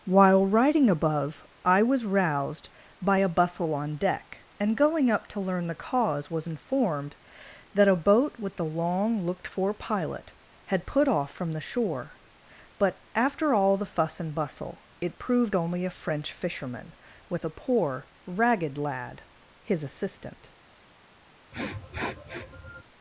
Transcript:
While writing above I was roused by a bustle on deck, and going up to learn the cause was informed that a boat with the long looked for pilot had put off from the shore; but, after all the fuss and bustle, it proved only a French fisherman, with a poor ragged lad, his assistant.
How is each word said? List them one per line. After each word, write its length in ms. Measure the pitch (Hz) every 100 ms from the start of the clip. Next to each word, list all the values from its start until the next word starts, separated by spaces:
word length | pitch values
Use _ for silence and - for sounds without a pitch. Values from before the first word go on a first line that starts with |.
While 420 | - 190 190 190 196
writing 420 | 214 269 302 247
above 560 | 151 156 151 143 - - -
I 200 | 180 185
was 220 | 233 269
roused 640 | 220 196 175 143 139 151 - - - -
by 160 | 185 190
a 100 | 190
bustle 460 | 170 175 - 165
on 220 | 147 147 147
deck, 420 | 190 131 - - - -
and 180 | 208 220
going 340 | 302 330 254
up 160 | 214 -
to 120 | 202
learn 260 | 185 180 170
the 80 |
cause 560 | 160 - 254 208 147 -
was 160 | 165 165
informed 720 | 160 - 269 214 147 143 - - - - - -
that 140 | 196 196
a 80 | 180
boat 400 | 175 214 285 -
with 180 | 202 -
the 80 |
long 640 | 160 160 170 180 214 226 175
looked 200 | 180 -
for 280 | - 190
pilot 580 | 208 - 208 147 135 - - - - -
had 200 | 185 -
put 200 | 269 294
off 240 | 170 139
from 220 | - 170
the 80 | 156
shore; 580 | - 247 214 131 139 - - - - - - -
but, 240 | 196 - -
after 380 | 214 262 - 311
all 240 | 220 196 196
the 80 |
fuss 340 | 202 - 160 -
and 160 | 160
bustle, 500 | 151 147 - - - - -
it 160 | 175 -
proved 360 | - 247 226
only 300 | 190 165 180
a 60 | 180
French 420 | - - 151 151
fisherman, 640 | - 175 - 127 123 - - - - -
with 160 | 175
a 60 | 160
poor 560 | - - 247 156 131 - _ -
ragged 520 | 180 233 220 156 139
lad, 460 | 147 127 123 131 - - - -
his 220 | - 180
assistant. 680 | 143 - - - - - - - - - - - - - - _ - - - - - - - - - - - - - - - _